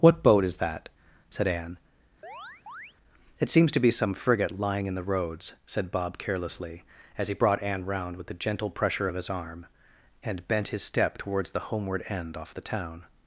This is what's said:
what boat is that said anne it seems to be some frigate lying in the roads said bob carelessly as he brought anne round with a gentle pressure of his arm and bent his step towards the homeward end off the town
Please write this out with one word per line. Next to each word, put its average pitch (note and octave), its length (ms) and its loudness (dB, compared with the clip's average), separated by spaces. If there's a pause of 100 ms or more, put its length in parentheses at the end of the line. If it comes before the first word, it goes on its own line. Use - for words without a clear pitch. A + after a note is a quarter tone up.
what E3 220 8
boat G#2 200 8
is F2+ 120 0
that E2 340 -4 (400)
said - 180 0
anne E2+ 300 -4 (1600)
it - 120 0
seems E3 200 6
to C#3 80 0
be A#2+ 120 6
some G2+ 240 2
frigate G2+ 440 0
lying G2+ 280 -2
in F#2+ 80 -4
the F#2 80 -4
roads F2+ 500 -4 (100)
said F#2 280 -4
bob F2 260 -2
carelessly F2 680 -6 (360)
as G2 80 -2
he G2+ 80 -2
brought G2+ 260 4
anne G2 240 -4
round F2+ 320 -4
with F2+ 140 -12
a F2 20 -6
gentle G#2 380 -2
pressure G2 360 0
of F2 100 -2
his F#2 140 -4
arm E2+ 360 -6 (580)
and F#2 240 -6
bent G#2+ 220 0
his G#2+ 120 -2
step - 360 2
towards G2 320 -2
the F#2+ 100 -2
homeward F#2+ 480 -4
end E2+ 300 -6
off D#2 180 -12
the - 80 -10
town E2+ 440 -6 (200)